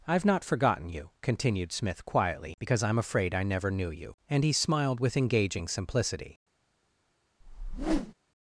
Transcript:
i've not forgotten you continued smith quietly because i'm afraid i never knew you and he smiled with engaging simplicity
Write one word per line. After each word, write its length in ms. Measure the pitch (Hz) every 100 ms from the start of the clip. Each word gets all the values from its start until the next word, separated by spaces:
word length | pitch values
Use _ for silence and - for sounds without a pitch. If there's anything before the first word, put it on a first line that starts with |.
| -
i've 180 | 175
not 180 | 202 190
forgotten 460 | - 127 127 98 85
you 220 | 82 71 _
continued 500 | - 117 131 98 87
smith 340 | - 107 -
quietly 500 | - 135 92 78 80 -
because 240 | 110 120
i'm 160 | 107 113
afraid 380 | - 120 92
i 80 | 92
never 260 | 95 95 98
knew 220 | 95 87
you 240 | 80 - - _
and 160 | 143
he 100 | 151
smiled 460 | 143 - 151 139 120
with 180 | 127 143
engaging 500 | 123 113 98 - 85
simplicity 720 | - 95 127 104 87 - - _ _ _ _ _ _ _ _ _ _ - - - - 302 311 - - _ _